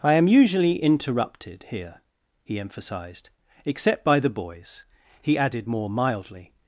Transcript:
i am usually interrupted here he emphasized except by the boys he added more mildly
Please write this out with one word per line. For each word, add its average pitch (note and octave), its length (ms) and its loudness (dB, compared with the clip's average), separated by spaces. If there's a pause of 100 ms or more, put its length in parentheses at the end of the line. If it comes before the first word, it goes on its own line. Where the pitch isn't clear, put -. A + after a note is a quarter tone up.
i D3+ 100 4
am E3 140 6
usually F#3+ 540 4
interrupted B2 880 -2
here F2 320 -12 (420)
he G#2 160 -6
emphasized F#2 720 -12 (360)
except D3 380 -2
by D3 160 4
the C3+ 100 0
boys F2 540 -12 (380)
he D3 160 0
added B2+ 320 -4
more A2 220 -4
mildly G#2 640 -4 (160)